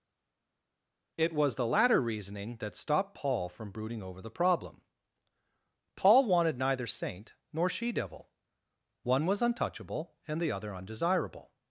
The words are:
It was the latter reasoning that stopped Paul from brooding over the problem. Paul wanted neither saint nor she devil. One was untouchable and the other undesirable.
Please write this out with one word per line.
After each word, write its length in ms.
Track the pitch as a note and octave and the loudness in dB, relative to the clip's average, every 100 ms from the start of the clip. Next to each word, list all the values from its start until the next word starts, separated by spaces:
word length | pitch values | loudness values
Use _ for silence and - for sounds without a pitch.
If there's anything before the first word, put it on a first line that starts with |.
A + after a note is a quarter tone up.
| _ _ _ _ _ _ _ _ _ _ _ - | _ _ _ _ _ _ _ _ _ _ _ -2
It 160 | E3 | 0
was 220 | D#3 C#3+ | 2 0
the 120 | A#2+ A#2 | 2 2
latter 340 | D#3+ B3 G3+ | 4 4 4
reasoning 560 | A#2 A2 F#2+ G2+ G#2 A#2 | 2 -2 -4 -6 -6 -6
that 180 | G#2+ | -6
stopped 420 | - - D3+ G3+ - | -6 0 0 0 -6
Paul 320 | C#3+ A#2 F2+ | -2 -2 -2
from 220 | - G#2+ | -6 -8
brooding 320 | G#2 A2 A#2 | -6 -6 -6
over 180 | F#2 F2+ | -6 -8
the 120 | G#2+ | -10
problem. 480 | - F3+ E3+ F#2 - _ _ _ _ _ _ _ _ _ _ _ | 0 2 2 -2 -14 _ _ _ _ _ _ _ _ _ _ _
Paul 300 | - F#3+ B3 | 2 6 6
wanted 340 | A#3+ F3 E3 B2+ | 6 2 2 0
neither 280 | C3 C3 A#2 | 0 0 -2
saint 480 | - D#3 F#2 A2 _ _ | -4 -6 -8 -14 _ _
nor 160 | D#3 F3+ | -2 0
she 240 | - A#3 | 0 -2
devil. 380 | F#3 G2 - - _ _ _ _ _ _ _ | -2 -4 -8 -16 _ _ _ _ _ _ _
One 240 | B2 C3 E3 | 0 2 2
was 160 | G3 | 2
untouchable 760 | A#3+ A#3 G2+ - F#2 A2+ E3+ _ - | 0 2 -2 -4 -8 -6 -8 _ -6
and 140 | D#3 | -2
the 120 | E3+ | 0
other 220 | G2 G#2 | -2 -4
undesirable. 800 | F#2+ F#2+ A2 E3+ F#3 G2+ E2 - _ _ | -6 -8 -2 0 0 -2 -8 -16 _ _